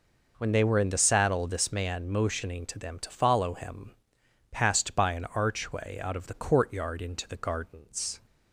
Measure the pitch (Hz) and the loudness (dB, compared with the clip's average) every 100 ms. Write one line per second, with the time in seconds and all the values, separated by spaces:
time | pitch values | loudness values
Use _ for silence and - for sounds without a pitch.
0 | _ _ _ _ 113 107 110 107 98 92 | _ _ _ _ 2 4 6 4 4 4
1 | - 107 101 92 87 90 - 104 92 90 | 4 6 4 2 -2 -2 -2 -2 -2 -4
2 | 87 104 110 - 92 87 87 104 87 85 | -2 0 0 0 -6 -8 -8 -10 -10 -10
3 | - - 123 123 90 85 92 90 - _ | -14 0 4 4 2 -4 -10 -12 -16 _
4 | _ _ _ _ _ - 110 - - - | _ _ _ _ _ 0 2 2 0 2
5 | 92 85 87 107 107 - - - - 98 | 2 0 -4 0 0 -2 -8 -8 -8 -8
6 | 92 92 - - - 147 - 95 85 85 | -6 -6 -8 -10 4 4 4 -2 -4 -4
7 | 87 90 - 90 - 82 82 80 76 - | -6 -8 -8 -6 -4 -4 -6 -14 -12 -8
8 | - - _ _ _ | -6 -8 _ _ _